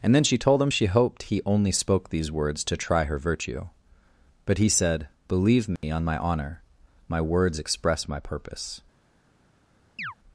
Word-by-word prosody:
And 115 Hz, -, +6 dB
then 150 Hz, -, +7 dB
she 130 Hz, -3 st, +4 dB
told 135 Hz, +4 st, +4 dB
him 140 Hz, 0 st, +2 dB
she 125 Hz, -5 st, +2 dB
hoped 120 Hz, +5 st, +2 dB
he 100 Hz, -3 st, -2 dB
only 100 Hz, -1 st, +2 dB
spoke 95 Hz, +1 st, +1 dB
these 80 Hz, -2 st, -3 dB
words 75 Hz, -1 st, -2 dB
to -, -, -2 dB
try 85 Hz, -2 st, +1 dB
her 75 Hz, -1 st, -4 dB
virtue. -, -, -4 dB, 0.8 s
But 100 Hz, -, +1 dB
he 105 Hz, +2 st, +4 dB
said, 80 Hz, -5 st, +2 dB, 0.2 s
"Believe 110 Hz, +6 st, +3 dB
me, 85 Hz, -5 st, -5 dB
on 80 Hz, +1 st, -2 dB
my 80 Hz, -1 st, -1 dB
honor, 85 Hz, -2 st, -4 dB, 0.5 s
my 80 Hz, 0 st, -2 dB
words 85 Hz, 0 st, +1 dB
express 75 Hz, -, -1 dB
my -, -, -7 dB
purpose." -, -, -10 dB
90 Hz, 170 wpm, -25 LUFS, 80-105 Hz, 0.8 s, then